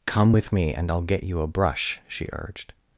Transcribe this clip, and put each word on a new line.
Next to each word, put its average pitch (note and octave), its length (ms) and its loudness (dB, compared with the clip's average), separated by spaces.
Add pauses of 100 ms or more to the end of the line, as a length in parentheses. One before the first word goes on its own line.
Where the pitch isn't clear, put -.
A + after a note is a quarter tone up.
"Come A2 260 6
with A2 220 4
me, F2 200 2
and E2+ 180 -2
I'll E2+ 100 0
get F2 240 -2
you F2 160 -2
a D#2 60 0
brush," F2 600 -2
she - 240 -8
urged. - 420 -12 (240)